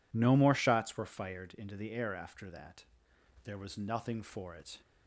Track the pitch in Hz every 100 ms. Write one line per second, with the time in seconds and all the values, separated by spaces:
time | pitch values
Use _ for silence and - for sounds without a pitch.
0 | _ 113 120 135 139 135 - 113 107 -
1 | 107 - 95 92 90 - 101 101 107 113
2 | 113 92 87 - 98 78 78 - _ _
3 | _ _ _ _ - 101 98 - 101 117
4 | 120 113 104 107 90 82 - - _ _